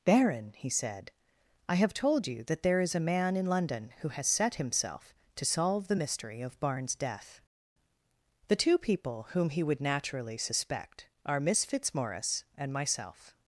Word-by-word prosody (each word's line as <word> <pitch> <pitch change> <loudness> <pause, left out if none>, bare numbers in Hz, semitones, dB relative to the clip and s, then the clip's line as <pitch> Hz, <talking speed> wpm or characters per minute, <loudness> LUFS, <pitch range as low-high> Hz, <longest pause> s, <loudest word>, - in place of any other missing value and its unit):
"Baron," 185 - +5
he 130 +5 -7
said, 110 -6 -2 0.6
"I 175 - +3
have 205 +1 +4
told 280 -3 +2
you 115 -3 -7
that 160 +3 -3
there 185 0 +4
is 180 -2 0
a - - +2
man 180 +3 +1
in 190 0 0
London 150 -12 -1
who 155 - -4
has 140 0 -4
set 225 +3 +4
himself 130 -8 -1 0.2
to - - -5
solve 190 +4 +2
the 205 - +2
mystery 120 - -3
of 125 0 -9
Barnes' 130 -3 -1
death. 120 -8 -7 1.1
The 210 - +5
two 335 - +5
people 130 - -3
whom 175 -2 +2
he 170 +4 -1
would 150 -3 0
naturally 140 -5 -2
suspect - - -2 0.2
are 145 -1 0
Miss 175 +9 +4
Fitzmaurice 275 -1 -2
and 140 -2 -6
myself. 140 0 -3
150 Hz, 170 wpm, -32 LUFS, 125-185 Hz, 1.1 s, Baron